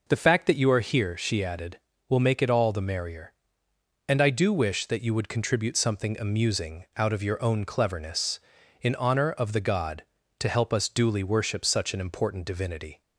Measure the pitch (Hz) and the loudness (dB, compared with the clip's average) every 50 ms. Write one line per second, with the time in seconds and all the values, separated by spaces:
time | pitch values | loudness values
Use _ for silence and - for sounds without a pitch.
0 | _ _ 147 - - 165 170 180 - - 156 135 135 135 127 123 107 - - 131 | _ _ -2 4 6 4 4 6 4 0 2 4 4 4 4 4 2 2 0 0
1 | 101 87 87 - - - 117 104 95 90 87 85 85 85 - - _ _ _ _ | 0 0 -4 -6 -4 -2 -2 -2 -2 -2 -4 -6 -8 -10 -10 -14 _ _ _ _
2 | _ _ 131 127 127 131 131 - 135 120 120 120 117 113 104 107 95 98 95 90 | _ _ 0 2 4 2 2 2 2 2 4 4 4 2 2 0 -2 -2 -2 -4
3 | 87 85 82 80 80 - _ _ _ _ _ _ _ _ _ _ _ _ _ _ | -4 -8 -10 -12 -16 -18 _ _ _ _ _ _ _ _ _ _ _ _ _ _
4 | _ - 139 139 143 143 127 120 175 208 214 170 117 101 92 - - - 117 101 | _ 0 2 4 4 2 4 4 2 2 4 2 2 2 0 -4 -4 -4 -4 -2
5 | 117 117 110 110 104 - - 117 107 - 135 117 107 117 - - - 120 107 - | 0 0 0 0 -2 -2 -4 -4 0 0 0 0 0 -2 -2 0 0 0 -2 -2
6 | - 107 110 - 110 101 104 110 113 113 101 92 85 78 80 82 - _ _ - | -4 -4 -4 -4 -4 -2 0 2 2 2 0 -2 -6 -6 -10 -14 -16 _ _ -2
7 | 110 107 107 98 104 101 104 - - 117 113 107 101 - - - 113 98 90 82 | 0 0 0 0 0 -2 -2 0 0 0 0 0 -2 -4 0 0 0 0 0 -6
8 | 78 80 85 - - - - - _ _ _ _ - _ _ _ - 120 127 - | -8 -6 -6 -4 -4 -4 -6 -8 _ _ _ _ -20 _ _ _ -2 -2 0 2
9 | 127 123 131 135 143 156 - - 123 107 107 113 95 113 101 90 82 80 78 82 | 0 0 2 2 0 0 -2 -2 -4 -2 -2 -2 0 0 -2 0 -2 -4 -8 -10
10 | - _ _ _ _ _ _ _ - 107 - 120 117 - 117 104 - - _ 123 | -14 _ _ _ _ _ _ _ -4 0 2 0 0 2 0 -2 -2 -2 _ 2
11 | 117 113 104 101 95 95 107 110 104 - - 101 - - - 107 95 - - 95 | 2 2 2 0 -2 0 0 0 0 -2 -6 -2 -2 0 0 0 -2 -2 -4 -4
12 | 95 90 - - 110 104 95 95 87 101 92 87 95 90 85 78 78 78 73 _ | -6 -6 -4 -2 -2 -2 -2 -6 -6 -6 -4 -4 -4 -4 -4 -8 -10 -14 -16 _
13 | _ _ _ | _ _ _